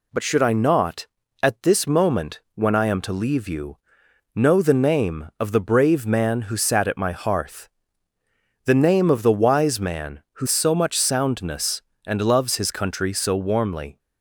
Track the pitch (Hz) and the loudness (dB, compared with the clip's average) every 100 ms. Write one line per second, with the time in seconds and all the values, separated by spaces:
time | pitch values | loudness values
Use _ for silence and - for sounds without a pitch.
0 | _ 123 - 151 127 110 123 165 87 - | _ -8 -2 2 2 2 2 2 0 -6
1 | - _ _ _ 135 - 165 202 143 151 | -18 _ _ _ -2 0 0 0 2 2
2 | 185 110 76 - _ - 107 107 110 95 | 2 0 -4 -12 _ -2 0 2 0 -2
3 | 92 95 117 143 95 78 71 71 _ _ | -4 -4 -2 -4 -4 -8 -8 -14 _ _
4 | _ _ _ - 131 185 156 131 139 156 | _ _ _ 0 4 4 4 4 2 2
5 | 95 80 80 _ 107 107 95 117 147 160 | 0 -4 -12 _ -2 0 2 2 4 2
6 | 110 110 110 117 107 113 - 110 98 - | 0 0 0 -2 -4 -4 0 0 0 -2
7 | 95 85 110 92 76 - - _ _ _ | -4 -4 -2 -2 -4 -14 -20 _ _ _
8 | _ _ _ _ _ _ - 131 156 190 | _ _ _ _ _ _ 0 4 4 4
9 | 180 123 113 104 113 139 151 113 92 82 | 2 2 2 4 4 4 0 -2 -4 -6
10 | 76 73 _ - 131 - 160 165 170 - | -10 -14 _ -8 -4 0 0 0 0 -2
11 | - 131 135 123 87 73 - - _ _ | -2 0 -2 -2 -6 -6 -6 -6 _ _
12 | - 104 107 123 127 - 98 - 98 - | -6 -2 2 2 0 -4 -4 -4 -6 -4
13 | 95 95 - 95 95 110 110 82 71 - | -6 -4 -2 -2 0 0 -2 -4 -10 -16
14 | _ _ | _ _